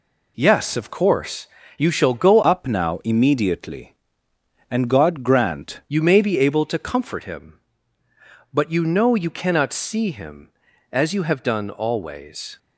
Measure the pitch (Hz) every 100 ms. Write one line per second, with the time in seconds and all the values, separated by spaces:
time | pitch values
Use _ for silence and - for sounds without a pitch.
0 | _ _ _ - 160 214 - - - -
1 | 190 104 - - - - - - 156 -
2 | 135 120 185 214 160 185 135 101 85 85
3 | 113 113 131 139 98 82 - 69 58 _
4 | _ _ _ _ _ _ _ 127 120 131
5 | 160 160 120 131 104 73 - - _ 147
6 | 160 196 208 160 139 151 151 - - 254
7 | 233 87 95 76 76 _ _ _ _ _
8 | _ _ - - _ 135 151 165 165 180
9 | 240 226 165 - 180 170 135 - - 214
10 | 214 117 80 73 73 _ _ _ _ 123
11 | 156 202 160 139 127 110 101 - 110 117
12 | 80 71 73 - - - _